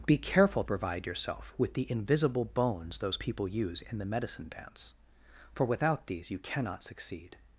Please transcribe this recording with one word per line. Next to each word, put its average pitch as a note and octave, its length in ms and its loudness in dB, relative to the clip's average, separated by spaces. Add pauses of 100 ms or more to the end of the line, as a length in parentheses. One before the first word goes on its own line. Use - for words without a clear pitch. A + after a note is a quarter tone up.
Be D3 120 6
careful F#3 480 4
provide F#2 400 -2
yourself - 520 -4
with - 160 2
the C3 180 0
invisible B2+ 540 2
bones G#2 520 0
those F#2+ 200 0
people G#2 320 -2
use F#2 340 -2
in A2+ 160 -6
the G2 80 -4
medicine G#2+ 420 -2
dance, - 460 -10 (580)
for C3+ 140 2
without C#3 420 2
these E2+ 220 -4
you F#2+ 80 -2
cannot G#2 460 -4
succeed." - 540 -10 (200)